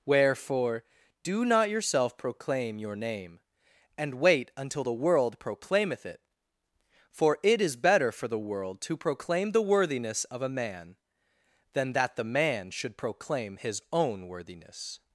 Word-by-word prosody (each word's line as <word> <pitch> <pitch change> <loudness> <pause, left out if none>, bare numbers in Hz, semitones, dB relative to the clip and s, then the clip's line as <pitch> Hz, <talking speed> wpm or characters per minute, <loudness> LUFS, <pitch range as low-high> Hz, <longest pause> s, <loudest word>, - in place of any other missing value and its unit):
Wherefore, 135 -4 +3 0.4
do 205 +8 -1
not 225 -3 +5
yourself 130 - +1
proclaim 125 -3 -4
your 105 -1 -7
name, 100 -6 -7 0.6
and 150 -3 -4
wait 145 -3 +5
until 135 +1 -5
the 125 -3 -2
world 125 -1 +2
proclaimeth 195 - -1
it; - - -12 0.9
for 155 -2 +3
it 220 +2 +6
is 160 -11 +1
better 180 +11 +5
for - - -7
the 115 -1 -2
world 100 -3 -7
to 165 - -3
proclaim 175 +9 -2
the 225 0 +5
worthiness 135 - +1
of 125 +1 -10
a 130 - -1
man 100 -9 -7 0.8
than 130 -2 -1
that 125 - +1
the - - -3
man 120 - 0
should - - -6
proclaim 100 -2 -5
his 100 +2 -5
own 110 - 0
worthiness. 90 -2 -12
130 Hz, 145 wpm, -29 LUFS, 110-165 Hz, 0.9 s, it